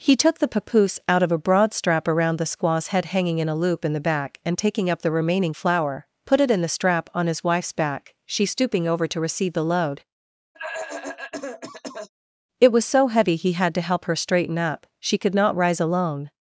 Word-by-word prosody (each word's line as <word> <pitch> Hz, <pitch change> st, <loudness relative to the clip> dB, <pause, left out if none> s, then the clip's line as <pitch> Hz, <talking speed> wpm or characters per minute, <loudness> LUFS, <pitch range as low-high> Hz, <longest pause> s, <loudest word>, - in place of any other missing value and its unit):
He 275 Hz, -, +6 dB
took 320 Hz, +4 st, +3 dB
the 295 Hz, -, +2 dB
papoose 210 Hz, -3 st, +1 dB
out 180 Hz, 0 st, +4 dB
of 180 Hz, -1 st, +2 dB
a 170 Hz, -, +3 dB
broad 190 Hz, +7 st, +3 dB
strap 165 Hz, -2 st, 0 dB
around 165 Hz, 0 st, +1 dB
the 165 Hz, -, -2 dB
squaw's 160 Hz, -1 st, -1 dB
head 185 Hz, -3 st, -1 dB
hanging 175 Hz, -1 st, -1 dB
in 160 Hz, -1 st, -1 dB
a 155 Hz, -, -2 dB
loop 170 Hz, +1 st, -1 dB
in 155 Hz, -, -1 dB
the 155 Hz, -, -2 dB
back 145 Hz, -3 st, -3 dB
and 170 Hz, +1 st, -2 dB
taking 210 Hz, -2 st, -1 dB
up 170 Hz, -, -2 dB
the 165 Hz, -, +1 dB
remaining 165 Hz, +1 st, 0 dB
flour, 155 Hz, -4 st, -2 dB, 0.2 s
put 270 Hz, +1 st, +3 dB
it 280 Hz, -3 st, +3 dB
in 200 Hz, -7 st, +2 dB
the 165 Hz, -, -2 dB
strap 175 Hz, -2 st, 0 dB
on 175 Hz, -1 st, -1 dB
his 165 Hz, +1 st, -3 dB
wife's 175 Hz, 0 st, -1 dB
back, 145 Hz, -4 st, -4 dB
she 205 Hz, -, 0 dB
stooping 205 Hz, -6 st, -1 dB
over 165 Hz, 0 st, 0 dB
to 165 Hz, -, -5 dB
receive 165 Hz, +3 st, -2 dB
the 160 Hz, -2 st, -2 dB
load. 165 Hz, -4 st, -2 dB, 2.6 s
It 255 Hz, -, +9 dB
was 235 Hz, -1 st, +3 dB
so 270 Hz, +2 st, +4 dB
heavy 220 Hz, -7 st, +3 dB
he 180 Hz, +2 st, -1 dB
had 175 Hz, -2 st, 0 dB
to 180 Hz, -, 0 dB
help 175 Hz, +1 st, -2 dB
her 170 Hz, -, -2 dB
straighten 170 Hz, 0 st, 0 dB
up; 165 Hz, -3 st, -3 dB
she 205 Hz, -, 0 dB
could 200 Hz, 0 st, -2 dB
not 205 Hz, -1 st, +3 dB
rise 175 Hz, -1 st, +1 dB
alone. 165 Hz, -4 st, -2 dB
175 Hz, 210 wpm, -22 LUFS, 165-195 Hz, 2.6 s, It